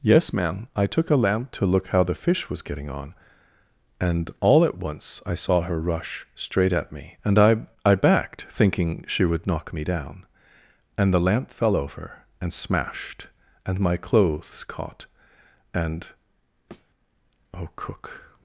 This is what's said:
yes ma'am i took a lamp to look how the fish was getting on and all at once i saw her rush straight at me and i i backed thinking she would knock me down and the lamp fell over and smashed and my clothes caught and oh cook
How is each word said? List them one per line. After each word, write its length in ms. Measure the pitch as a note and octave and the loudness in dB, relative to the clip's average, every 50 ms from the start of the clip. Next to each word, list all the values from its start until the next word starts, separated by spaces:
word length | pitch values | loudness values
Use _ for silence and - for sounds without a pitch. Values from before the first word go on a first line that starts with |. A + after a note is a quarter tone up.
yes 320 | - G#2+ G#2+ D#3+ - - - | 4 6 4 4 4 2 -2
ma'am 340 | G2+ F2+ E2 F2+ G2 A#2 - _ | -2 -2 -2 -4 -6 -10 -6 _
i 120 | G#2 G2+ | -2 0
took 240 | G2+ - - E3 - | 0 0 -2 0 2
a 40 | D#3 | 2
lamp 360 | C3+ A2 G2 G#2 A2+ B2+ - | 2 2 2 0 -2 -4 -8
to 140 | - - G2+ | -4 -2 0
look 200 | F#2 F#2 F#2+ - | 2 2 2 0
how 160 | - - F#2 F2+ | 2 2 2 2
the 120 | D#2+ E2 | 2 -2
fish 340 | - - E3+ F3+ - - - | -2 0 -2 0 0 -2 -6
was 140 | - D#2 - | -8 -8 -6
getting 260 | - D2+ D2 D2 D2 | -8 -8 -8 -8 -8
on 240 | C2+ C#2 C#2 D2+ E2+ _ _ _ _ _ _ _ _ _ _ _ _ _ _ _ _ _ | -8 -8 -10 -12 -16 _ _ _ _ _ _ _ _ _ _ _ _ _ _ _ _ _
and 320 | F#2 F2+ E2+ E2+ E2 - - _ | -2 0 0 0 -2 -4 -6 _
all 260 | G#2 G2+ B2+ D#3 F3 | 4 6 6 6 4
at 120 | D3+ - | 2 0
once 440 | F#2 F#2 D#2 D2+ - - - - - - | -4 -6 -6 -6 -8 -10 -12 -12 -10 -6
i 80 | - F2 | -4 -4
saw 260 | - - - F#2 F2 | -2 0 2 2 2
her 180 | F2 F2 F2 D#2+ | 2 0 -2 -2
rush 460 | D#2+ F2 E2 E2 - - - - - _ _ | 0 -2 -2 -2 -4 -10 -12 -14 -14 _ _
straight 400 | - - - - F#2+ F#2 F#2+ F2+ | -12 -12 -2 2 2 2 4 2
at 180 | E2 D2+ - | 0 -2 -4
me 260 | D#2+ D2 C#2 - - _ _ | -14 -14 -14 -16 -20 _ _
and 140 | G#2 G2 | 2 6
i 300 | G#2 G#2 A2 A2+ A2 A#2+ - _ _ _ | 6 6 6 6 2 -2 -12 _ _ _
i 80 | G#2 G2+ | 4 4
backed 540 | F#2+ - D#3+ F#3+ - - - - - - - | 6 6 4 4 2 0 -4 -14 -18 -18 -16
thinking 560 | - - A2+ G2 - - E2+ E2 D#2+ - - | 0 2 2 4 4 2 0 -2 -2 -6 -8
she 180 | - - - F#2+ | -8 0 0 2
would 200 | E2 E2 E2+ - | 2 2 0 0
knock 300 | F#2+ E2+ D#2 - - - | -2 -2 -2 -4 -8 -8
me 100 | D#2 | -6
down 460 | D2+ E2+ F2+ E2 C#2 - - F#2 - _ _ _ _ _ _ _ _ _ _ _ _ _ _ | -4 -4 -4 -4 -6 -10 -14 -18 -20 _ _ _ _ _ _ _ _ _ _ _ _ _ _
and 160 | - G2+ G2 | 0 2 4
the 140 | F#2 F2+ F2 | 4 4 4
lamp 240 | F#2 G2+ B2 C3+ - | 2 2 0 -2 -6
fell 240 | - - A#2+ A2 G2+ | -6 -2 0 2 2
over 520 | E2 C#2+ C#2 - - - - - - _ _ _ _ | 0 -2 -4 -10 -14 -16 -16 -16 -20 _ _ _ _
and 140 | F#2 E2+ - | -8 -6 -6
smashed 720 | - - - F#2+ E2 C2 - - - - - - - - - _ _ _ _ _ _ _ | -6 -4 -2 -2 -2 -2 -4 -10 -14 -14 -14 -16 -18 -20 -20 _ _ _ _ _ _ _
and 140 | - F#2+ F#2 | -6 -2 0
my 160 | G2 F2 F2 | 0 0 0
clothes 680 | F2 - - - A2 G2 E2+ D#2 D#2+ - - - - | -2 -2 2 2 4 4 4 0 -4 -8 -14 -16 -16
caught 440 | - - - - - - - - - _ _ _ _ _ _ _ _ _ _ _ _ _ - | -14 -14 -12 -12 -12 -12 -12 -18 -20 _ _ _ _ _ _ _ _ _ _ _ _ _ -4
and 320 | F2 E2 D#2+ D#2+ E2+ - - - _ _ _ _ _ _ _ _ _ _ _ - _ _ _ _ _ _ _ _ _ _ _ _ _ _ _ - | -4 -2 -2 -4 -8 -10 -14 -20 _ _ _ _ _ _ _ _ _ _ _ -20 _ _ _ _ _ _ _ _ _ _ _ _ _ _ _ -12
oh 140 | F2+ E2+ - _ | -12 -12 -12 _
cook 540 | - - - - - - - - - - - _ _ | -12 -12 -12 -12 -12 -16 -18 -18 -18 -20 -20 _ _